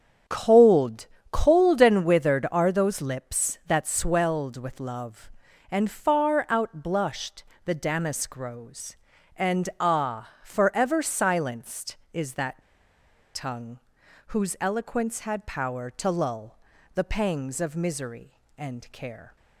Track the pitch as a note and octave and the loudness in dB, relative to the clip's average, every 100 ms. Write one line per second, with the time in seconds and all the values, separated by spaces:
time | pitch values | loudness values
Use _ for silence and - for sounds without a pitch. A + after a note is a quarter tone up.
0 | _ _ _ - - A3+ A#3 E3+ B2+ A2+ | _ _ _ -6 8 10 10 8 2 -6
1 | - - _ - - E4+ F#4 C#4 A#3+ G3+ | -20 -20 _ 2 6 6 6 6 6 6
2 | E3+ E3+ D3 C3+ - F3 F3 F#3+ G3 G3+ | 4 4 4 0 0 0 2 2 -2 -2
3 | C3+ C3 _ - - - - D#3 - - | -6 -8 _ -4 -4 -6 -2 -2 0 -4
4 | E3+ E3+ E3+ D#3+ C3+ B2 B2+ - C3 B2 | 0 0 0 -2 -6 -10 -12 -10 -10 -8
5 | A#2+ A2 - - _ _ _ F#3+ G#3+ - | -10 -14 -20 -20 _ _ _ -2 -2 -2
6 | - D4 D4+ D4+ - A3+ A3 D#3 E3+ G3 | 0 2 2 0 0 -2 -2 -6 -4 -2
7 | F3+ - - - - - - D#3+ D#3+ D#3+ | -2 -6 -12 -14 -20 -12 -6 -4 -2 -2
8 | E3 C3+ - C3 B2+ A#2+ A#2 - - - | -4 -4 -8 -8 -12 -12 -18 -18 -18 -20
9 | _ _ _ - F#3 F#3 F3 - F3 D#3+ | _ _ _ -4 -2 0 -2 -2 0 2
10 | C3+ A2+ - _ - - G3 G#3 B3 D#4+ | 0 -6 -14 _ -8 2 2 2 0 0
11 | D4 - G3 F3 C#3 A#2 - - - - | -2 -2 0 0 -2 -8 -12 -14 -14 -16
12 | _ E3+ C#3+ C3 C3 - _ _ _ _ | _ -6 -6 -6 -6 -8 _ _ _ _
13 | _ _ _ - C#3 A#2+ A#2 B2 _ _ | _ _ _ -10 -8 -8 -12 -18 _ _
14 | _ - - A3 G3 - F#3+ G#3+ A3+ A#3+ | _ -20 -6 -4 -4 -2 -4 -4 -4 -4
15 | A3+ - A3 G#3+ - - C3 B2+ B2 - | -4 -6 -8 -8 -8 -6 -6 -6 -10 -4
16 | G3 E3+ C#3 A2+ A2 - _ _ _ - | -2 0 -2 -4 -14 -20 _ _ _ -8
17 | F3+ G#3 G#3 D3+ C3+ B2+ E3 D#3+ F3 C#3+ | -4 -2 -2 -2 -6 -6 -6 -4 -4 -6
18 | B2+ A#2 A#2+ _ _ - C#3+ B2 - - | -10 -12 -20 _ _ -12 -12 -12 -16 -14
19 | B2+ A2 E2 _ _ _ | -14 -14 -20 _ _ _